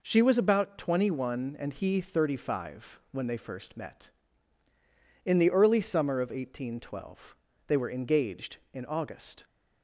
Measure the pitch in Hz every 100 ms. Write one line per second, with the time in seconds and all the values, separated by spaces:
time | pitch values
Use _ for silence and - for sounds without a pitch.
0 | - 220 240 240 190 202 196 - - 175
1 | 208 147 123 120 131 147 143 - 190 190
2 | 180 160 151 135 - 101 85 80 - -
3 | _ 135 123 120 - 95 - - 95 _
4 | - _ _ _ _ _ _ _ _ _
5 | _ _ - 180 170 185 214 226 - 170
6 | 143 131 123 131 127 - 127 117 - 98
7 | 87 98 - - _ _ _ 147 120 127
8 | 123 151 117 90 - - _ 135 123 156
9 | 139 98 - - - _ _ _